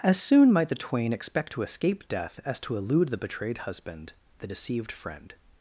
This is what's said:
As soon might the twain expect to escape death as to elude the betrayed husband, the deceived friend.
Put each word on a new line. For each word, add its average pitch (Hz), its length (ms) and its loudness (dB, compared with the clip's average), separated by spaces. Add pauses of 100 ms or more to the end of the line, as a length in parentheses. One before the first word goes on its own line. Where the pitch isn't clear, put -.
As 190 160 4
soon 277 320 8
might 165 180 4
the 135 60 0
twain 117 380 -2
expect - 400 -6
to 117 100 -6
escape - 460 -2
death 87 380 -6
as 131 160 -6
to 113 160 -4
elude 139 320 0
the 113 80 -4
betrayed 107 420 -8
husband, 80 540 -12 (260)
the - 80 -12
deceived 110 480 -6
friend. 78 400 -14 (280)